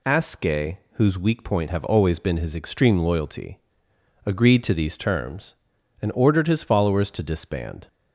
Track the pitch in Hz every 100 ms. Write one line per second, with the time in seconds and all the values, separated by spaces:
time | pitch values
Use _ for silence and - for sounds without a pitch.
0 | 131 151 - - 85 76 76 90 _ -
1 | 104 90 98 117 - 95 78 85 - 110
2 | 95 82 95 85 82 80 - - 127 95
3 | 85 85 76 - - - _ _ _ _
4 | _ _ - 92 120 123 - 80 78 -
5 | 107 85 62 85 - _ _ _ _ _
6 | 107 - 131 156 156 156 - 104 104 98
7 | 101 - 76 80 - 67 55 50 - _
8 | _